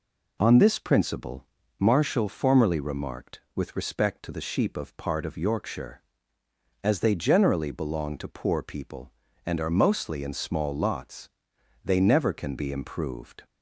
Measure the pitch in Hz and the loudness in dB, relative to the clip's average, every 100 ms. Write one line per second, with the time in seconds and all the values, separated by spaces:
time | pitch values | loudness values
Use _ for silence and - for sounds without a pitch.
0 | _ _ _ _ 110 120 208 - - 127 | _ _ _ _ 6 8 6 2 2 2
1 | - 67 62 65 _ _ _ _ 101 131 | 2 -4 -8 -10 _ _ _ _ 2 4
2 | 147 127 104 - 135 135 107 82 71 71 | 2 -2 -4 -2 4 4 4 2 -2 -4
3 | 69 62 - - _ - 90 - - - | -6 -8 -14 -20 _ -4 -4 -4 -8 -2
4 | 104 _ - 78 - - 107 - 73 - | -2 _ -12 -10 -6 -2 -2 -4 -10 -8
5 | - 78 78 76 90 113 - - 62 60 | -4 -4 -4 -4 -4 -4 -6 -10 -12 -14
6 | _ _ _ _ _ _ _ _ 101 101 | _ _ _ _ _ _ _ _ -2 2
7 | 110 95 95 180 190 87 76 65 76 78 | 0 0 4 4 4 2 -2 -4 -4 -2
8 | 76 76 - - 104 80 - 76 67 67 | -4 -6 -10 -4 -2 -2 -2 -12 -10 -14
9 | 67 _ _ _ - 80 80 85 160 214 | -14 _ _ _ -4 -2 0 2 2 2
10 | - 76 69 - - 80 76 71 104 76 | -4 -6 -6 -8 -6 -4 -2 -2 -2 -4
11 | - - - _ _ _ _ _ - 92 | -10 -20 -20 _ _ _ _ _ 0 4
12 | 95 143 127 82 73 67 71 69 67 - | 4 4 0 -4 -6 -4 -4 -4 -6 -6
13 | 73 60 58 - _ _ | -6 -6 -12 -20 _ _